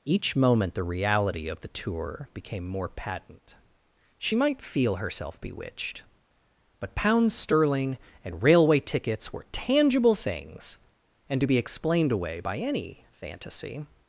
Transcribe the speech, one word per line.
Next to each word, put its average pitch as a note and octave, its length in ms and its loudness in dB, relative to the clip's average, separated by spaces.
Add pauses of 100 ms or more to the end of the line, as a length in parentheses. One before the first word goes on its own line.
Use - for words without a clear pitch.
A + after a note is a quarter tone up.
Each F#3 320 0
moment A#2+ 380 4
the F#2+ 100 -4
reality F2+ 640 0
of E2 140 -8
the - 60 -14
tour D#2+ 680 -8
became F#2+ 340 -10
more F#2 220 -6
patent. - 640 -12 (640)
She - 180 -2
might C4+ 280 0
feel A2+ 340 0
herself F2+ 440 -6
bewitched; - 640 -10 (760)
but - 160 -10
pounds A3+ 380 4
sterling C#3 640 2 (260)
and F2+ 180 -8
railway D3+ 380 8
tickets - 540 -2
were - 180 -12
tangible B3 640 4
things, - 640 -6 (500)
and C#3 140 -2
to C3+ 60 2
be B2+ 100 4
explained D#3+ 540 0
away E2+ 280 -2
by F#2+ 180 -6
any A#3+ 520 -6
fantasy. - 760 -8 (240)